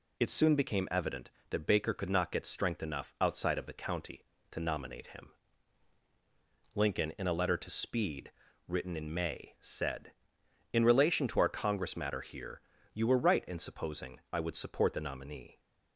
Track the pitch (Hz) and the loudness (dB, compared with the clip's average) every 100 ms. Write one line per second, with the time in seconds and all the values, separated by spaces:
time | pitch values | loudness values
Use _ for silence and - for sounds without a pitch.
0 | _ _ 117 - 156 143 135 101 92 90 | _ _ 2 6 6 4 2 0 2 0
1 | 78 64 - _ _ 82 78 107 113 - | 0 -6 -10 _ _ -4 4 4 4 -2
2 | 95 95 87 87 - - 92 85 80 73 | 2 2 2 -2 0 0 0 0 -4 -4
3 | - _ 90 - 85 73 64 - - 85 | -6 _ 0 2 0 0 -4 -8 -4 -4
4 | - - _ _ _ - 82 76 62 62 | -4 -14 _ _ _ -4 -2 -2 -4 -10
5 | - - - _ _ _ _ _ _ _ | -12 -16 -18 _ _ _ _ _ _ _
6 | _ _ _ _ _ _ _ 104 107 90 | _ _ _ _ _ _ _ 0 2 2
7 | 78 - 92 85 90 87 82 - - 120 | -4 0 0 2 2 0 0 -4 -2 -2
8 | 95 69 - _ _ _ - 87 92 82 | -2 -4 -12 _ _ _ -2 -2 -2 -4
9 | 78 82 87 64 - _ - - 76 62 | -4 -2 -2 -4 -12 _ -6 -2 -2 -4
10 | - _ _ _ _ _ _ 117 117 120 | -12 _ _ _ _ _ _ 2 6 6
11 | 160 - 135 104 87 - 104 101 90 - | 4 2 0 2 2 2 0 0 -2 -2
12 | 69 67 - 71 60 55 _ _ _ 107 | -4 -4 -8 -10 -10 -12 _ _ _ -2
13 | 113 127 160 190 - 87 - - 80 76 | 2 4 4 2 -2 -6 -6 -4 -6 -4
14 | 65 - _ 87 82 - - - 98 80 | -8 -14 _ -4 -2 -4 -6 0 0 0
15 | 76 67 69 73 60 - _ _ _ | -6 -8 -10 -12 -12 -20 _ _ _